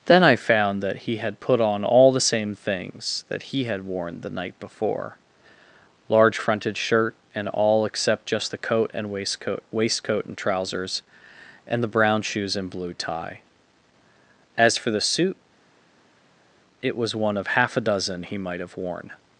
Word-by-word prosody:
Then 175 Hz, +1 st, +9 dB
I 165 Hz, -7 st, +9 dB
found 105 Hz, -3 st, +2 dB
that 100 Hz, -1 st, -3 dB
he 115 Hz, -1 st, -2 dB
had 110 Hz, -1 st, -6 dB
put 125 Hz, -2 st, +2 dB
on 105 Hz, -2 st, +1 dB
all 130 Hz, +4 st, +8 dB
the 130 Hz, 0 st, 0 dB
same 105 Hz, -4 st, +2 dB
things 95 Hz, -2 st, -4 dB
that -, -, -6 dB
he 135 Hz, 0 st, -1 dB
had 100 Hz, -5 st, -5 dB
worn 90 Hz, -3 st, -7 dB
the -, -, -8 dB
night -, -, -7 dB
before -, -, -5 dB, 0.9 s
large 110 Hz, -2 st, +6 dB
fronted 110 Hz, -1 st, -1 dB
shirt 115 Hz, +1 st, +2 dB, 0.2 s
and 105 Hz, -2 st, -4 dB
all 110 Hz, +1 st, +3 dB
except -, -, 0 dB
just -, -, -1 dB
the -, -, -8 dB
coat 115 Hz, -1 st, 0 dB
and 105 Hz, -2 st, -6 dB
waistcoat 100 Hz, -1 st, -4 dB
waistcoat 115 Hz, +1 st, 0 dB
and -, -, -12 dB
trousers, 95 Hz, 0 st, -3 dB, 0.6 s
and 120 Hz, 0 st, -1 dB
the 105 Hz, -, -5 dB
brown 110 Hz, -1 st, +4 dB
shoes 100 Hz, -1 st, -2 dB
and 95 Hz, -2 st, -5 dB
blue 90 Hz, -1 st, -8 dB
tie. -, -, -6 dB, 1.2 s
As 115 Hz, -1 st, +7 dB
for 120 Hz, -, -2 dB
the 105 Hz, -2 st, -1 dB
suit, 175 Hz, -, +2 dB, 1.4 s
it -, -, -2 dB
was 115 Hz, -2 st, -2 dB
one 105 Hz, -2 st, -1 dB
of 95 Hz, -, -4 dB
half 125 Hz, -2 st, +3 dB
a -, -, +3 dB
dozen 95 Hz, -4 st, -1 dB
he 100 Hz, +4 st, -8 dB
might 90 Hz, -1 st, -6 dB
have 90 Hz, -, -11 dB
worn. 90 Hz, -3 st, -8 dB
105 Hz, 170 wpm, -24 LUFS, 95-115 Hz, 1.4 s, Then